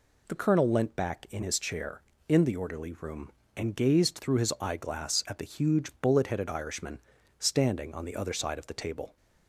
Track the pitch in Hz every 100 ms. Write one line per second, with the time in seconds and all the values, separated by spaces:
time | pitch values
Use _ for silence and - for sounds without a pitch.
0 | _ _ - 165 - 185 127 117 113 -
1 | 87 85 - 80 90 - - 82 71 -
2 | _ _ - 160 151 90 90 80 82 85
3 | 80 76 71 _ _ - 113 104 123 156
4 | 175 - - 127 117 - 95 85 82 78
5 | 78 - - 101 - - 151 156 135 _
6 | 127 139 127 104 90 82 78 - 76 73
7 | _ _ _ _ - - 131 85 76 80
8 | 85 - 92 87 76 76 - 78 82 76
9 | - _ _ _